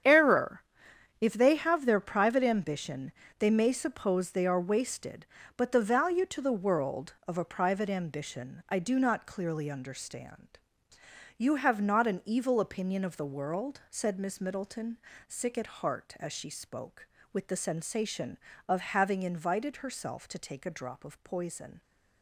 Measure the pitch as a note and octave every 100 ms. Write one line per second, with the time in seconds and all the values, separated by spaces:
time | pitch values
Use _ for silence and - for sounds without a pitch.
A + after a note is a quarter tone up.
0 | C4 D#4 C#4+ D#3+ - - _ _ - -
1 | _ _ A3 G#3 B3+ D4+ E4 E4+ B3+ G#3
2 | - G#3 G#3+ B3+ B3 G#3+ D#3 D3 - C3+
3 | C3+ _ - _ G#3+ A3 A3+ B3+ D#4+ -
4 | G#3 F#3 F3+ F#3+ F3+ F3+ F3 G#3+ B3+ -
5 | C#3 - - - - - B3 B3 G3+ B3
6 | E4+ F4+ F#4+ - C4+ A3 G3 E3+ C3+ -
7 | - - - F3 E3+ - F#3 G3 G3+ F#3+
8 | E3+ C#3+ C#3+ C3+ B2+ E3 - F#3+ E3+ C4
9 | C4 G#3+ - - E3+ D#3 D3 C#3 C3 C3
10 | - B2+ C3 D3 - - _ _ _ -
11 | - - - _ A#3+ D4 C4+ G#3 G3+ G#3
12 | A#3 F#3 - A#3 B3+ A#3+ G3 - F#3 F#3+
13 | F#3+ - C#3+ C#3 C#3+ F3 C4 - _ -
14 | G#3+ F#3+ G3 - F#3 F#3+ G3 - A3+ A#3
15 | - - - - B3 A#3+ G#3+ - D#3+ B2+
16 | - - D3+ - D3 - - A#2 A#2+ -
17 | - _ _ G3+ - F#3 - E3 - A3+
18 | G#3 - - D#3+ - - - F#3 - G#3
19 | F#3+ F#3+ F#3 F3 E3+ G3 C#4+ - C4 -
20 | B2 A#2+ - - - C3+ F#3 D#3 B2+ C3
21 | C#3+ - - F3+ F3 - - E3+ _ _
22 | _ _